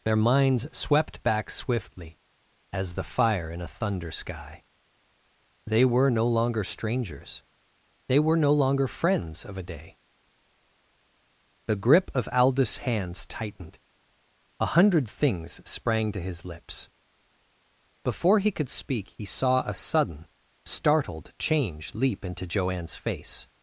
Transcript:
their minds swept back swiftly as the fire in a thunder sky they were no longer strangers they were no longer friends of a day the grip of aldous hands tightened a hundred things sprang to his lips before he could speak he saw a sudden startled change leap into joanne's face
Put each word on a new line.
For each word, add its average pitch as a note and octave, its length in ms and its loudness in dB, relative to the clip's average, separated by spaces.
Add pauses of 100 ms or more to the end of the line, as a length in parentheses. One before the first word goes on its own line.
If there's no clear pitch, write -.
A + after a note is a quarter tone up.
their A2 140 2
minds B2+ 580 4
swept - 460 0
back A2 300 -2
swiftly F#2 640 -4 (560)
as F#2+ 200 -4
the F2+ 100 -6
fire F#2+ 480 0
in E2+ 100 -6
a E2+ 60 -6
thunder F#2+ 420 -4
sky D#2 540 -8 (1040)
they A2 180 4
were B2+ 240 4
no A2+ 180 2
longer A#2 380 2
strangers G#2+ 800 -6 (640)
they C3 120 4
were D#3 180 4
no D3+ 160 4
longer C#3 340 4
friends G#2+ 580 -2
of G2 120 -8
a F2+ 60 -4
day E2 340 -12 (1700)
the A2 80 2
grip A#2+ 400 4
of B2 160 -2
aldous B2+ 560 2
hands G2 380 -4
tightened G2+ 540 -10 (840)
a A2 60 2
hundred F3 400 4
things F#2 580 -2
sprang A2 480 0
to F#2 80 -2
his F2 240 -6
lips - 440 -10 (1160)
before F3+ 340 4
he G3 120 2
could C#3+ 180 -2
speak - 480 -4
he G#2+ 80 -6
saw B2+ 380 2
a G#2 120 -4
sudden F2 520 -2 (380)
startled D3 720 0
change F#2+ 560 -2
leap A#2 300 0
into F#2 240 -4
joanne's F#2 480 0
face - 540 -6 (140)